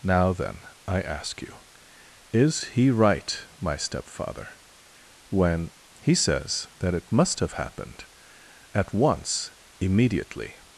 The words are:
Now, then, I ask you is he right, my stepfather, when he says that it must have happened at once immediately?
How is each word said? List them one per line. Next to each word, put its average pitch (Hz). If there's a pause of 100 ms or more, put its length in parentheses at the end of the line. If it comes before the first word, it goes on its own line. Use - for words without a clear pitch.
Now, 92
then, 64 (260)
I 95
ask -
you - (760)
is 143
he 123
right, 107 (140)
my 78
stepfather, - (760)
when 85 (280)
he 156
says -
that 90
it 85
must 143
have 87
happened - (680)
at 101
once 101 (280)
immediately? 95 (220)